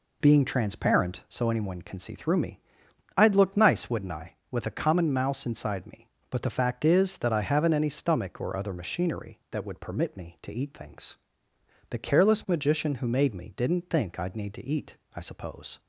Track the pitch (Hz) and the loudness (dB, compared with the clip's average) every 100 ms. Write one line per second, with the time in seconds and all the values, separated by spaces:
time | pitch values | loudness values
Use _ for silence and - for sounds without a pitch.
0 | _ _ 147 147 127 131 107 - - 208 | _ _ 6 6 4 0 -2 0 2 2
1 | 90 - _ - 117 113 101 90 - 92 | 2 -6 _ -2 0 0 -2 -6 -8 -8
2 | - 92 - 185 107 - _ _ _ _ | -8 -6 0 0 0 -8 _ _ _ _
3 | _ - 214 196 196 - 208 107 - 113 | _ 4 6 6 4 6 4 4 0 -2
4 | 95 78 82 _ _ 120 117 - 156 170 | -2 -8 -10 _ _ -4 -4 -2 2 2
5 | 165 131 135 131 123 113 110 98 95 - | 2 0 -2 -2 -4 -4 -4 -4 -8 -20
6 | _ _ _ 123 120 - 123 - 156 180 | _ _ _ -4 -2 0 -2 2 2 4
7 | 190 - 120 110 104 147 165 151 151 - | 2 0 0 0 2 2 2 2 0 -2
8 | - 147 92 - 92 92 98 87 87 - | 0 0 -2 -6 -4 -4 -4 -6 -6 -2
9 | 180 98 - - _ 107 98 90 - 98 | -2 -2 -8 -16 _ -6 -6 -8 -6 -2
10 | 160 95 85 - - 113 139 - 73 - | -4 -4 -14 -12 -10 -6 -6 -8 -16 -12
11 | - - _ _ _ _ _ _ _ 120 | -14 -14 _ _ _ _ _ _ _ -8
12 | - 143 202 208 - 165 143 156 151 139 | 2 4 4 2 0 0 2 0 -2 -2
13 | 120 127 143 98 82 - 127 175 - 160 | 0 2 2 0 -12 -2 0 0 0 -2
14 | 98 - 90 107 101 - - 147 - - | 0 -4 -6 -4 -6 -8 -4 -4 -6 -20
15 | _ - - - 82 73 - - | _ -10 -10 -8 -10 -10 -12 -12